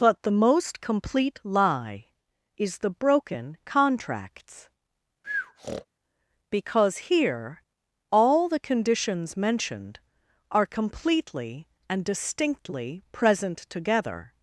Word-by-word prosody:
But 230 -2 +5
the 215 - 0
most 240 +11 +4
complete 265 +5 -1
lie 150 - +1 0.5
is 200 -3 -3
the 210 - -1
broken 180 - 0
contracts, 280 -4 -1 1.8
because 205 - +1
here 150 - 0 0.5
all 270 +11 +6
the 310 -4 -1
conditions 220 - -1
mentioned 125 - -3 0.5
are 210 0 +5
completely 200 - -3 0.2
and 185 -1 -2
distinctly 195 - -4
present 200 -6 +2
together. 175 - -2
205 Hz, 85 wpm, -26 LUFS, 165-240 Hz, 1.8 s, all